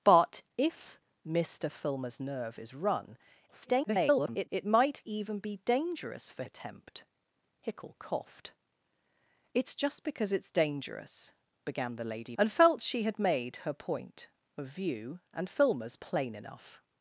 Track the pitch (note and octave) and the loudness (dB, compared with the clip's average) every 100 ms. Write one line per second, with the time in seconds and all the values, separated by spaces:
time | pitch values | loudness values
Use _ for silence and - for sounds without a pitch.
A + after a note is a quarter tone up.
0 | - F3 E3 - _ - D#4 - - - | 10 8 8 -4 _ 0 0 -2 -20 -20
1 | _ _ D#3+ E3 E3 - D3+ - D3+ C3+ | _ _ -2 0 0 -4 -6 -2 -4 -2
2 | B2+ - C3+ C3+ A#2 - A2+ C3 G3+ C#3+ | -6 -6 -6 -6 -6 -8 -14 -4 0 0
3 | G2+ A#2+ _ - _ - - B3 C#4+ G#3 | -4 -20 _ -20 _ -20 0 0 2 2
4 | E3 C#4 - A#2 - F#3+ G3+ A3 C#4+ C#4 | 6 4 4 -2 -4 -4 2 4 4 0
5 | - G#3+ G#3 G#3 G#3+ G3+ - B3 E4+ E4 | -8 -6 -4 -6 -6 -4 0 2 0 -6
6 | A#2+ - - - B2 - A2 G#2 - - | -8 -10 -12 -10 -10 -10 -14 -14 -18 -20
7 | _ _ _ _ _ _ - - - - | _ _ _ _ _ _ -10 -10 -16 -16
8 | - E3+ - - - _ _ _ _ _ | -6 -6 -6 -18 -20 _ _ _ _ _
9 | _ _ _ _ _ - C4 - C#4 - | _ _ _ _ _ -2 -2 -2 -4 -2
10 | - - G3+ F#3+ - F3+ D3+ C#3+ B2 G#2+ | -8 -4 0 0 0 2 2 0 -6 -10
11 | - - - _ _ _ - C#3 B2 A#2 | -12 -14 -14 _ _ _ -8 -4 -4 -4
12 | A#2 A2 A#2 A#2 G#3+ - E4 B3+ - B3 | -6 -6 -8 0 0 8 6 6 -2 0
13 | G#3+ G#3 F#3+ C#3+ B2 - D#3 C#3+ - D#3+ | -2 2 2 2 -2 -6 -6 -6 -4 -6
14 | B2 - - _ _ - C3+ C#3 F#3+ A2+ | -6 -16 -18 _ _ -12 -10 -4 -4 -2
15 | A2+ F3+ _ - F#3 - C#4+ D3 A2+ - | -6 -12 _ -8 -6 4 4 4 -4 -10
16 | - E3 C3 G#2 A2 - - - _ _ | -4 -2 -2 -6 -12 -16 -20 -20 _ _